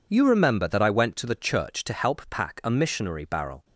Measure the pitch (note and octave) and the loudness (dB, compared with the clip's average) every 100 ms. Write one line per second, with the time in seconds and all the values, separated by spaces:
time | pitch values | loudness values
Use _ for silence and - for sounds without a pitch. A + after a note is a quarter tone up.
0 | _ G#3+ C#4 A3 D#3+ G#2+ F2 G2+ G#2+ G#2 | _ 2 4 6 4 2 0 2 2 4
1 | A#2 - A#2+ A#2 - A2+ C#2+ - - A2+ | 0 -2 -6 -4 -2 -2 -2 -8 -8 -2
2 | A#2+ C#3+ - - F#2 - A2+ B2 D#3 - | -2 -2 -8 -6 -6 -6 -2 0 0 -2
3 | G2 D#2+ D2+ D#2+ C#2+ C2+ _ | -6 -6 -6 -6 -6 -10 _